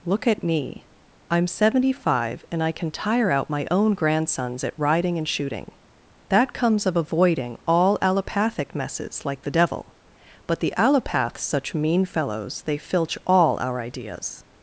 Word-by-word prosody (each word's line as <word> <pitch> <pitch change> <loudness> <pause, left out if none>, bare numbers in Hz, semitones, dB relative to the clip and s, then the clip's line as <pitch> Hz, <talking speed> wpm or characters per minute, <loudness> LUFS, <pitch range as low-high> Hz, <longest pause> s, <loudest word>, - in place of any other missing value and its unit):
"Look 195 +8 -1
at 225 -4 +2
me; 160 -5 -3 0.4
I'm 170 +1 +2
seventy 255 +8 +3
five, 120 - -1
and 165 -1 -1
I 160 - +1
can 165 0 -5
tire 220 +6 +1
out 140 -3 +1
my 145 -1 -3
own 205 +5 +3
grandsons 155 -7 0
at - - -3
riding 165 +4 +1
and 155 -1 -4
shooting. 145 -2 -4 0.5
That 255 - +4
comes 220 -4 +2
of 185 -2 +1
avoiding 160 -7 +1
all 180 +5 +4
allopathic 195 - 0
messes - - -6
like 140 -1 -5
the 145 - -5
devil. 170 +3 0 0.5
But - - -1
the - - 0
allopaths 275 -2 +2
such - - -2
mean 160 +5 +2
fellows 135 - -4
they 150 -1 -2
filch 165 +2 -2
all 185 -3 +5
our 125 0 -3
ideas." 120 -1 -8
165 Hz, 160 wpm, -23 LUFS, 145-190 Hz, 0.5 s, all